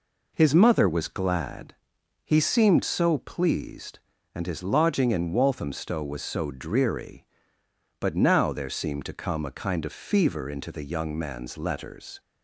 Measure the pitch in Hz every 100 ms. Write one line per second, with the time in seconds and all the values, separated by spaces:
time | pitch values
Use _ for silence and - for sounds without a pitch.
0 | _ _ _ - 156 151 226 202 98 82
1 | - - 92 87 64 52 - _ _ _
2 | _ _ _ 156 - - 220 156 - -
3 | 170 147 - - 175 87 58 53 - -
4 | _ _ _ 85 85 78 90 131 165 143
5 | 123 90 85 98 139 127 73 - - 80
6 | 73 71 - 95 76 67 78 113 123 69
7 | 50 57 _ _ _ _ _ _ _ _
8 | 98 82 139 180 87 71 67 - 82 71
9 | - - - 80 71 - 101 90 73 -
10 | - 208 156 80 67 71 82 80 71 80
11 | 80 78 76 62 62 78 85 71 57 50
12 | - - _ _